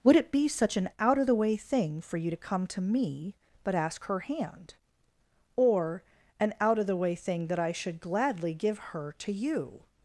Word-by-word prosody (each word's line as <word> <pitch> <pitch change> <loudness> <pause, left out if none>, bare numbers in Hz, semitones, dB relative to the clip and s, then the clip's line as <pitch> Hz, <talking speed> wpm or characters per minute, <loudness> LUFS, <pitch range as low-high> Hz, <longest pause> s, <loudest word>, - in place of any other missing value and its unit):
Would 275 +5 +10
it 315 -2 +4
be 285 +2 +4
such 225 -8 +1
an 190 - 0
out 255 +5 +5
of 275 - +3
the 250 - +6
way 215 0 +2
thing 200 - -1
for 170 0 -6
you 170 +1 -2
to 170 - -4
come 185 +1 -3
to 195 - -5
me, 190 - -1 0.3
but 195 -2 0
ask 160 0 -1
her 195 -2 -2
hand? 285 +8 -7 0.8
Or 190 -9 +3 0.3
an 210 -1 +1
out 220 +1 +5
of 210 - +1
the 195 -2 +1
way 180 -1 0
thing 175 -1 -3
that 180 +1 -2
I 170 -1 +1
should 170 -1 -6
gladly 180 -2 0
give 215 +6 -1
her 150 -6 -9
to 205 - -4
you?" 255 +11 -4
195 Hz, 210 wpm, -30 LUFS, 170-230 Hz, 0.8 s, Would